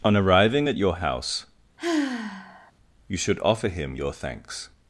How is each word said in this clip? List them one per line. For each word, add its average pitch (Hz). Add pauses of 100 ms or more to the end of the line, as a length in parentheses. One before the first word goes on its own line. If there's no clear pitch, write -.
On 104
arriving 101
at 135
your 92
house, 71 (1700)
you 90
should 98
offer 110
him 73
your 69
thanks. - (200)